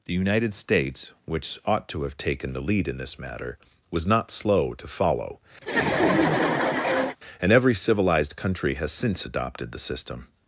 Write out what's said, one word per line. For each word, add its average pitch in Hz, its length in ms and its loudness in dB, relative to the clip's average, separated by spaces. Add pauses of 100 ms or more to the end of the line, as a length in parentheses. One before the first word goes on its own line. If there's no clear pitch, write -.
The - 100 -4
United 101 400 2
States, 69 580 -2 (120)
which 80 380 -6
ought 104 260 0
to 78 140 -6
have 69 140 -6
taken 69 360 -4
the 64 80 -6
lead 90 260 0
in 65 100 -4
this 64 220 -8
matter, 64 400 -10 (320)
was 82 160 -2
not 110 240 2
slow 85 420 2
to - 140 -14
follow, 64 540 -2 (2000)
and 101 140 6
every 123 200 6
civilized 92 640 2
country 90 380 -2
has 76 180 -2
since 104 320 0
adopted 65 480 -6
the - 80 -8
system. 67 480 -4 (200)